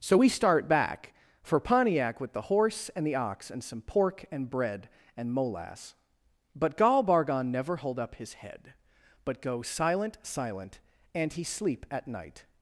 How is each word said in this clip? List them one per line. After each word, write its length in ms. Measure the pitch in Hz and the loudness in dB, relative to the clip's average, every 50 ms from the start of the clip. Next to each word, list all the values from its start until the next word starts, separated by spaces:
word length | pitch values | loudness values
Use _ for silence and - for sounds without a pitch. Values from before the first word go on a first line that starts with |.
| - | 4
So 140 | - 190 | 6 6
we 140 | 185 262 262 | 8 8 6
start 400 | - - - 196 170 147 - 147 | 4 4 4 4 4 4 4 4
back 440 | 156 151 117 76 76 - - - _ _ _ _ _ _ | 4 4 4 0 -4 -10 -14 -20 _ _ _ _ _ _
for 160 | - - 160 143 | -2 0 0 0
Pontiac 640 | - - 240 254 254 226 175 147 123 117 117 - | 4 4 4 4 6 4 2 2 0 0 -2 -6
with 100 | 135 113 | -10 -6
the 120 | - 107 | -6 -8
horse 460 | - - 196 208 220 226 220 - - - - | -2 0 2 2 2 2 0 -6 -12 -8 -6
and 100 | - 151 | -4 -2
the 120 | 151 139 | 0 0
ox 340 | 131 123 104 98 - - - | 0 -2 -2 -4 -8 -12 -12
and 100 | - 127 | -10 -10
some 200 | - - 123 117 | -10 -10 -12 -12
pork 440 | - - - 208 190 185 185 - - _ | -12 -2 2 2 2 2 0 -6 -14 _
and 180 | 165 139 131 120 | -8 -8 -6 -4
bread 400 | 131 127 123 110 101 98 90 - _ _ _ _ _ | -2 -2 -2 -2 -4 -8 -12 -18 _ _ _ _ _
and 120 | - 120 120 | -8 -6 -4
molass'. 640 | 123 135 131 123 101 85 85 90 90 - - - _ _ _ _ _ _ _ _ _ _ _ _ _ | -2 -2 -2 -2 -4 -6 -10 -12 -12 -16 -18 -20 _ _ _ _ _ _ _ _ _ _ _ _ _
But 240 | 135 160 156 - | -2 -2 -2 2
Gal 240 | - 214 233 262 277 | 4 4 6 6 4
Bargon 480 | 240 190 175 165 151 139 139 131 127 127 | 4 4 4 4 4 2 0 -2 0 0
never 280 | 123 127 131 156 175 | -2 -2 -2 -2 -4
hold 200 | 143 143 139 127 | -4 -4 -6 -4
up 160 | 127 120 - - | -4 -6 -8 -8
his 200 | - 117 - - | -12 -14 -14 -14
head, 400 | - - 101 - - _ - - _ _ _ _ _ _ _ _ _ _ | -16 -16 -16 -16 -16 _ -20 -20 _ _ _ _ _ _ _ _ _ _
but 180 | 135 127 - | -6 -6 -4
go 220 | - 135 123 120 120 | -4 -4 -4 -4 -6
silent, 540 | - - - 160 165 175 190 208 220 220 - | -8 -4 0 0 2 2 0 -2 -4 -8 -12
silent, 560 | - - - 147 127 117 101 95 95 101 - - _ _ _ _ _ _ - | -16 -10 -6 -6 -6 -4 -6 -8 -10 -12 -16 -20 _ _ _ _ _ _ -4
and 160 | 175 160 156 | -2 -2 -2
he 100 | - 170 | -4 -6
sleep 420 | 170 - - - 214 185 127 - - - | -8 -8 -8 -4 -2 -2 -2 -4 -8 -8
at 160 | 139 131 - | -8 -8 -6
night. 400 | 135 117 95 82 73 - - - _ _ _ | -8 -10 -10 -10 -12 -18 -20 -20 _ _ _